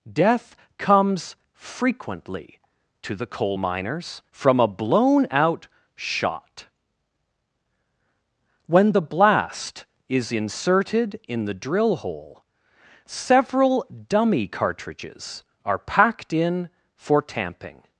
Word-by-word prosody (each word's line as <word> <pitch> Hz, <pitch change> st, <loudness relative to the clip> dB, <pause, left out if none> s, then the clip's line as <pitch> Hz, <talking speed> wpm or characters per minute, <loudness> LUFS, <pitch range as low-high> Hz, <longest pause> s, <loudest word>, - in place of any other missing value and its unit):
Death 230 Hz, -, +2 dB, 0.2 s
comes 195 Hz, -3 st, +3 dB, 0.2 s
frequently 225 Hz, -, -6 dB, 0.4 s
to -, -, -6 dB
the -, -, -7 dB
coal 100 Hz, -1 st, -4 dB
miners 95 Hz, -, -5 dB
from 130 Hz, -2 st, +3 dB
a 115 Hz, -, +5 dB
'blown 230 Hz, -, +3 dB
out 160 Hz, +4 st, +1 dB, 0.3 s
shot.' -, -, -5 dB, 2.0 s
When 190 Hz, +6 st, +5 dB
the 200 Hz, -2 st, +3 dB
blast 195 Hz, +7 st, +1 dB, 0.2 s
is 125 Hz, -2 st, -2 dB
inserted 190 Hz, -, 0 dB
in 115 Hz, -3 st, -4 dB
the 100 Hz, -, -4 dB
drill 185 Hz, -, 0 dB
hole, -, -, -11 dB, 0.6 s
several 260 Hz, 0 st, +2 dB, 0.2 s
dummy 210 Hz, -, +2 dB
cartridges -, -, -7 dB, 0.2 s
are -, -, -1 dB
packed 205 Hz, -4 st, +2 dB
in 175 Hz, +2 st, -1 dB, 0.3 s
for 150 Hz, 0 st, +1 dB
tamping. 105 Hz, -11 st, -9 dB
175 Hz, 95 wpm, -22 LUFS, -, 2.0 s, a